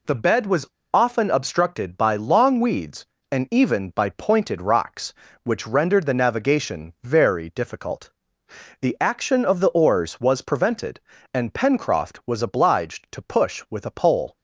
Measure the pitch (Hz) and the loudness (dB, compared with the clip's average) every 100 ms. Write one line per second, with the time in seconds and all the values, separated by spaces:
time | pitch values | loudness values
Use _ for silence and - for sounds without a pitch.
0 | - 127 165 233 208 175 - _ _ 180 | -4 0 2 2 2 -2 -2 _ _ 2
1 | 240 - 208 139 131 - 175 - 95 90 | 2 0 0 0 0 0 -2 -2 -8 0
2 | 110 107 110 185 262 247 240 120 78 - | 0 0 2 4 4 2 0 -2 -6 -14
3 | - _ _ 135 131 240 233 107 95 - | -20 _ _ -4 0 2 2 2 -2 -2
4 | 104 - - 220 208 92 92 113 - - | -4 -4 0 0 0 -4 0 0 0 -12
5 | - _ - _ 120 110 113 123 170 202 | -14 _ -20 _ -4 -4 0 0 2 0
6 | 143 127 123 113 117 147 - 85 82 _ | 0 0 0 0 0 0 -2 -10 -12 _
7 | 120 156 127 90 82 - 120 - - - | 0 2 4 2 -6 -8 -8 -8 -8 -10
8 | - _ _ _ _ - - _ 127 - | -12 _ _ _ _ -20 -20 _ -4 0
9 | 175 240 - 254 233 180 180 170 156 98 | -2 -2 -2 0 2 2 2 4 4 2
10 | 85 - 120 131 - 135 202 233 69 - | -2 -2 0 0 -2 -2 -2 -2 -8 -12
11 | _ - _ 127 117 - 269 262 - 82 | _ -20 _ -4 -4 -2 0 0 0 -2
12 | 76 - - 117 110 123 175 110 82 - | -2 -10 -6 -4 -2 2 2 2 -2 -12
13 | _ - - 226 170 - - 104 107 - | _ -18 -4 -2 -2 -4 -12 -10 -10 0
14 | 175 110 64 _ | 2 2 -4 _